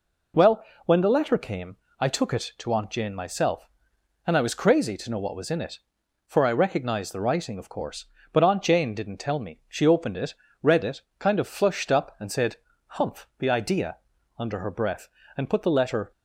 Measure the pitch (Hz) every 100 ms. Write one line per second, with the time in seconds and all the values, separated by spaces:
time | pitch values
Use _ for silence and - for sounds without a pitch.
0 | _ _ _ - 196 220 - _ - 175
1 | 196 269 311 - - 95 90 98 _ _
2 | 135 - 269 117 - - 117 110 104 -
3 | 107 98 90 - 147 87 _ _ _ _
4 | _ _ - 165 117 - 190 302 156 98
5 | - 110 98 92 95 165 101 - _ _
6 | _ _ _ - 131 117 185 160 123 107
7 | 92 98 110 165 - 98 - - 76 -
8 | - _ _ 156 170 196 - 170 135 104
9 | 101 95 - 147 95 80 _ - 151 165
10 | 127 90 127 - _ _ 135 165 117 -
11 | _ _ 196 208 175 - 196 - - 135
12 | - _ 104 - 117 - _ _ _ -
13 | 294 - - _ 131 120 104 185 85 -
14 | _ _ _ - 117 101 101 90 107 87
15 | - _ _ - 135 214 185 139 127 113
16 | 101 _